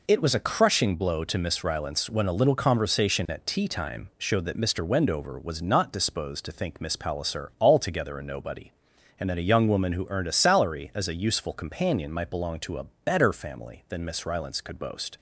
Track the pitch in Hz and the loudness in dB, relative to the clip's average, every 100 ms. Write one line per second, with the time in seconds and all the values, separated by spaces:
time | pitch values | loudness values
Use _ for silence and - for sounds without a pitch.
0 | - 208 156 110 - - 220 - 107 85 | 4 4 4 2 -2 4 4 6 2 2
1 | 92 80 82 98 85 - 87 78 73 73 | 2 0 0 -2 0 -2 -2 -2 -2 -4
2 | - 110 98 87 131 135 139 120 104 - | -2 0 2 4 4 4 4 4 2 2
3 | 101 - 87 76 - - 202 - 73 57 | 2 0 -2 -4 -4 -4 -2 -4 -6 -8
4 | - _ - 98 82 - 110 - 82 135 | -12 _ 0 0 0 -2 -2 -2 0 2
5 | 135 78 71 67 71 80 87 139 - 98 | 2 0 -4 -8 -8 -6 2 2 2 -4
6 | - 85 73 73 - - 90 - 80 - | -4 -4 -6 -8 -10 -8 -8 -6 -8 -6
7 | 82 73 71 76 71 _ 117 151 - 85 | -4 -4 -4 -6 -10 _ 6 6 4 -4
8 | 73 71 71 69 71 69 - _ _ _ | -4 -6 -8 -8 -8 -10 -14 _ _ _
9 | _ _ 95 87 87 113 110 101 92 87 | _ _ -2 0 4 6 6 4 2 -2
10 | 92 95 85 - - 190 98 76 76 104 | -2 -4 -2 2 4 4 4 -2 -6 -6
11 | 87 82 107 - 85 - 82 - 180 120 | -4 0 0 0 -4 -6 -8 -2 0 0
12 | 73 82 85 90 87 85 - 73 69 _ | -2 -4 -4 -4 -4 -4 -6 -8 -8 _
13 | - 180 120 - 78 62 58 - _ 87 | -2 2 2 2 -10 -12 -14 -18 _ -6
14 | 85 - 85 85 69 - - 82 - - | -6 -6 -4 -4 -4 -8 -10 -8 -8 -8
15 | - - | -10 -10